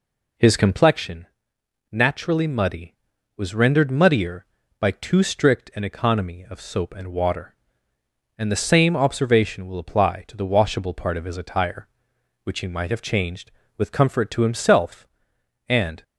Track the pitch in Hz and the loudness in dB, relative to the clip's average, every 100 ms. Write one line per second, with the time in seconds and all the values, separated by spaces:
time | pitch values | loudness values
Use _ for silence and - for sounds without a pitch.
0 | _ _ _ _ 117 - 101 - 160 - | _ _ _ _ 2 4 0 4 4 2
1 | - 85 - _ _ _ _ _ _ 107 | -10 -14 -18 _ _ _ _ _ _ 0
2 | 127 - - 160 160 123 95 87 90 _ | 0 0 -2 -2 0 0 -2 -4 -16 _
3 | _ _ _ - 92 107 123 147 143 131 | _ _ _ -8 -6 2 2 4 0 2
4 | 185 135 87 87 _ _ _ _ 104 - | 4 2 -2 -8 _ _ _ _ -2 -2
5 | - 185 190 - 143 123 - - 101 - | 0 2 2 2 2 2 -4 -8 -8 -2
6 | 120 110 90 87 95 92 - 101 85 - | 0 0 -2 -10 -16 -16 -6 -6 -6 -8
7 | 92 87 90 87 - _ _ _ _ _ | -8 -2 -2 -2 -10 _ _ _ _ _
8 | _ _ _ - 107 101 - 170 165 139 | _ _ _ -8 -4 -4 2 4 4 2
9 | 135 - 127 113 107 - 92 92 - 104 | -2 0 2 4 2 -6 -10 -10 -2 0
10 | 92 92 - 101 95 101 107 - 92 85 | 0 -2 -16 -10 0 2 2 -2 -8 -6
11 | 92 85 87 87 87 95 90 95 - _ | -6 -6 -8 -10 -6 -4 -4 -6 -18 _
12 | _ _ _ _ - - 92 85 87 113 | _ _ _ _ -10 -8 -8 -6 -6 -6
13 | - 107 87 87 - _ _ - 104 - | -2 -4 -4 -8 -16 _ _ -6 -4 2
14 | 139 - 107 - 113 117 - 165 87 - | 2 2 -4 0 -2 0 4 4 2 -12
15 | _ _ _ _ _ _ - 123 87 80 | _ _ _ _ _ _ 0 0 0 -6
16 | _ | _